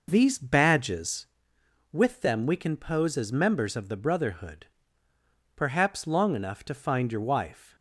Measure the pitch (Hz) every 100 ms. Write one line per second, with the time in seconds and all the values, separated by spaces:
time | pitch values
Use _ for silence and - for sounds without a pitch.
0 | - 196 262 269 127 143 156 151 113 85
1 | 82 - - _ _ _ _ _ _ 151
2 | 240 - 139 110 123 180 165 151 - 160
3 | 160 147 104 131 190 185 104 117 98 104
4 | 135 175 127 82 82 78 - _ _ _
5 | _ _ _ _ _ - 143 156 196 -
6 | - 170 208 123 95 104 - 139 - 127
7 | 123 110 113 135 82 - - _